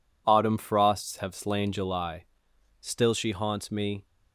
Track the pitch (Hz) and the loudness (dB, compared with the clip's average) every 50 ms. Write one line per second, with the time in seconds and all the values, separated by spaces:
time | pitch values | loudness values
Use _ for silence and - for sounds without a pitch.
0 | _ _ _ _ _ 113 107 107 107 110 110 107 - - 107 104 104 104 101 101 | _ _ _ _ _ 4 6 6 6 4 0 -2 -2 0 4 6 6 6 4 2
1 | - - - - 101 95 - - - 104 104 101 101 101 92 101 95 92 92 90 | -6 -12 -10 -8 -10 -10 -10 -8 -6 -4 -2 -2 -2 -2 -2 -4 -4 -4 -4 -4
2 | 87 85 80 87 - _ _ _ _ _ _ _ _ _ _ _ - - - - | -4 -6 -8 -12 -16 _ _ _ _ _ _ _ _ _ _ _ -12 -12 -2 2
3 | 120 117 110 - - 113 101 101 110 107 104 104 - - 107 104 104 104 101 101 | 2 2 2 0 -4 -4 -4 -4 -4 -4 -4 -4 -6 -6 -4 -4 -2 -4 -4 -6
4 | _ _ _ _ _ _ | _ _ _ _ _ _